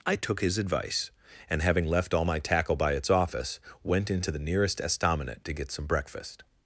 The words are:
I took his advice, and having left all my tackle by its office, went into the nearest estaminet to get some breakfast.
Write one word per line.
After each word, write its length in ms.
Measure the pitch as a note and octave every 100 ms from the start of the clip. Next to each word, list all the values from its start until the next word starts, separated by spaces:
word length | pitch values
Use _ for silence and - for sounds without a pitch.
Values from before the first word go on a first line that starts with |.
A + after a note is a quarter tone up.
I 100 | -
took 260 | G#2 - G2+
his 160 | F#2 G2
advice, 540 | G2 D2 - - - _ - - -
and 120 | D#2
having 240 | F2 F2
left 280 | D#2+ F2 F2+
all 120 | E2
my 140 | E2+ D#2+
tackle 360 | - E2+ E2+
by 180 | D2 D2+
its 160 | C#2+ -
office, 500 | F#2 F2 - B1+ - - -
went 260 | D#2+ F#2 G#2
into 220 | F#2 F2+
the 80 | D2+
nearest 400 | D2+ F#2+ G2 -
estaminet 640 | - - E2+ D#2+ B1+ A#1
to 100 | -
get 180 | D2+ C2+
some 140 | -
breakfast. 580 | D2+ D#2+ - - - - - _